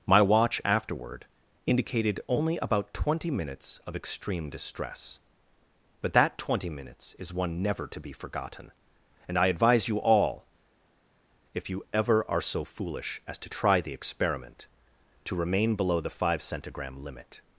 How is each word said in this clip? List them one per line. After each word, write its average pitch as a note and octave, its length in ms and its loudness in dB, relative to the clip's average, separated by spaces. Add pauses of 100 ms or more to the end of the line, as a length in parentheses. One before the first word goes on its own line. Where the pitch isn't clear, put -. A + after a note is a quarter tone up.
My G2 160 8
watch A2 420 4
afterward C2+ 600 -2 (420)
indicated A2+ 600 0
only D#3+ 300 0
about G#2 340 0
twenty E3 380 -2
minutes D#2+ 560 -4
of F2 100 -8
extreme F2 540 -4
distress, - 720 -8 (800)
but G2 120 -2
that C3 260 6
twenty G2 320 -2
minutes C2+ 480 -12
is F2 140 -10
one F2+ 280 -2
never G2 260 0
to - 120 -10
be D2 120 -10
forgotten, - 600 -10 (560)
and F2+ 100 -2
I F2+ 80 6
advise G#2+ 420 4
you G#2+ 140 0
all, F2+ 460 4 (1080)
if A2 120 -4
you F#2 240 -4
ever A2 380 4
are F2 120 2
so D#2+ 220 -2
foolish - 640 -6
as - 140 -10
to - 100 -12
try G2 320 4
the D#2 140 -6
experiment, C2 760 -4 (560)
to - 120 -4
remain F#2+ 400 2
below F2+ 260 2
the D#2+ 140 -6
five E2+ 260 2
centigram C2+ 600 -6
limit. C#2 380 -12 (200)